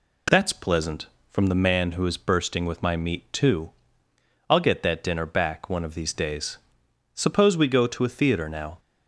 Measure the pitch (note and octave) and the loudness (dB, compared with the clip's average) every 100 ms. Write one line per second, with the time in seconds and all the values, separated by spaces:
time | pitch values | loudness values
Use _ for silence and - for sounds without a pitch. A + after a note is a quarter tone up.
0 | _ _ - - - - G2 E2+ D#2+ D2+ | _ _ 2 2 2 -6 0 0 0 -8
1 | - _ _ - F#2+ F#2 F#2 F2+ F2+ E2+ | -12 _ _ 0 2 4 4 2 0 -2
2 | F2+ E2+ - F2+ - F2 F2 E2 F2 E2+ | -4 -2 0 0 0 -4 -4 -2 -2 -2
3 | E2+ E2+ _ - C#3+ E2+ D#2+ _ _ _ | -4 -6 _ 0 2 2 -4 _ _ _
4 | _ _ _ _ _ E3 D#3+ F#2 F2+ D#2+ | _ _ _ _ _ 2 2 0 -2 -2
5 | - E2 D#2+ F#2+ E2 D#2+ - F2+ E2 D#2+ | -4 -4 -2 -2 -2 -4 -6 -6 -6 -6
6 | D#2+ - D#2 D2 - - _ _ _ _ | -8 -4 -4 -4 -8 -12 _ _ _ _
7 | _ - - - G3+ F3 D3 B2+ A#2+ - | _ -4 0 4 4 4 2 2 2 0
8 | B2 - C#3+ F#2 D#2 D#2 D2+ E2 _ _ | -4 0 0 2 -2 -8 -10 -12 _ _